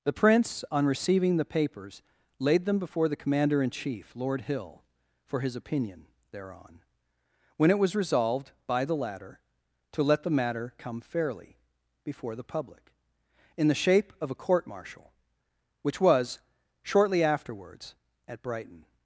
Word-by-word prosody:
The 145 - 0
Prince 225 +2 +4
on 145 -1 +2
receiving 180 +6 +2
the 155 - 0
papers, 120 - -4 0.4
laid 155 +7 +3
them 200 0 +1
before 165 -3 0
the 145 - -3
Commander 145 0 +1
in 130 - +1
Chief, 140 - -8
Lord 130 +2 -3
Hill, 120 - -7 0.4
for 130 - -3
his 130 -2 -3
opinion 115 - -5 0.2
thereon, 95 -3 -15 0.8
when 155 +2 +6
it 195 - +5
was 195 -2 +2
resolved, 135 - 0
by 125 0 0
the 165 +4 -1
latter, 95 -9 -8 0.5
to - - -2
let 150 +1 +3
the 175 - -2
matter 120 -3 -1
come 115 -1 -9
fairly 130 - -5 0.4
before 130 -6 -8
the 125 - -11
public, 125 - -9 0.6
in 155 - +3
the 150 - +4
shape 190 +6 +4
of 155 -4 -5
a - - -5
court 180 +3 +1
martial, - - -15 0.7
which 145 +5 -3
was, 125 -9 +4 0.4
shortly 200 -4 +4
afterwards, 140 - -3 0.3
at - - -13
Brighton. 110 -9 -9
145 Hz, 150 wpm, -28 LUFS, 120-165 Hz, 0.8 s, when